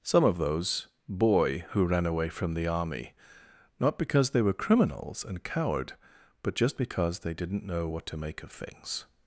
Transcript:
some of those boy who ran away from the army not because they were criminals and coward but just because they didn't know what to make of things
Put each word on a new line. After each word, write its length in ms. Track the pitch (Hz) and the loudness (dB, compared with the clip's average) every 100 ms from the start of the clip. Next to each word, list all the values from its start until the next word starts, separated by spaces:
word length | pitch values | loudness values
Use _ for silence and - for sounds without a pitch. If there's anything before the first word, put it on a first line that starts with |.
some 200 | - 175 | 4 6
of 140 | 139 87 | 6 4
those 500 | 73 78 90 - - _ - | 0 0 -2 -6 -8 _ -10
boy 520 | 92 110 95 71 69 - | 2 4 6 4 0 -2
who 160 | 104 | 2
ran 200 | 90 87 85 | 4 2 2
away 220 | 82 82 | 0 -2
from 260 | - 87 | -2 -4
the 120 | 82 82 | -2 0
army 460 | 82 85 65 58 _ - - - - _ _ | 0 -2 -6 -10 _ -20 -20 -20 -20 _ _
not 200 | 135 - | -2 0
because 320 | 147 143 131 | 2 2 4
they 100 | 127 | 4
were 120 | 104 | 2
criminals 720 | 92 - 233 156 - - - | 2 2 4 4 0 -10 -10
and 200 | - 90 | -8 -8
coward 500 | - 165 151 71 65 - _ - _ _ | -6 -4 -2 -2 -4 -12 _ -20 _ _
but 140 | - | -6
just 240 | - 117 - | 0 0 0
because 420 | 123 - 85 87 | -4 0 0 -2
they 140 | 85 | -6
didn't 320 | 80 87 98 | -4 -4 -4
know 240 | 95 87 82 | -4 -4 -2
what 180 | 80 - | -6 -8
to 100 | 78 | -8
make 260 | 78 - | -8 -10
of 80 | - | -16
things 540 | - - - - - - _ | -14 -14 -12 -10 -10 -12 _